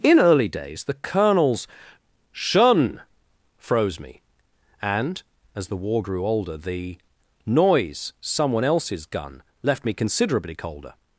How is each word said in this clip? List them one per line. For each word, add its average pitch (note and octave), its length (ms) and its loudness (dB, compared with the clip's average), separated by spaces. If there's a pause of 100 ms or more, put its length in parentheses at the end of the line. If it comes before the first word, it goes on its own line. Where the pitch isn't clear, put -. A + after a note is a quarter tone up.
In D#4 160 8
early D#3+ 280 6
days D2 380 -10
the C#3 100 -2
Colonel's F#3 720 2 (640)
"Shun!" G3 680 2 (580)
Froze G#2 400 0
me; C2 240 -18 (600)
and, A2+ 400 -4 (320)
as G2 140 -8
the G2 80 -6
War G#2 260 -2
grew F#2+ 240 -6
older, G2+ 320 -4
The F2+ 420 -8 (460)
noise B2+ 760 2
someone B2+ 440 -2
else's B2+ 420 -2
gun C#2+ 360 -10 (220)
Left C3+ 220 -2
me A2+ 80 0
considerably A2 600 -2
colder. D2 400 -12 (260)